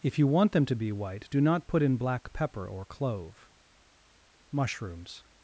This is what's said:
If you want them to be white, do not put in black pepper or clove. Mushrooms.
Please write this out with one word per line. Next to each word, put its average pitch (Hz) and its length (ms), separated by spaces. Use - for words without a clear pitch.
If 139 160
you 147 80
want 170 260
them 147 140
to 127 100
be 110 160
white, 101 380
do 139 120
not 160 260
put 165 140
in 131 160
black 127 340
pepper 107 340
or 95 200
clove. 101 640
Mushrooms. 101 720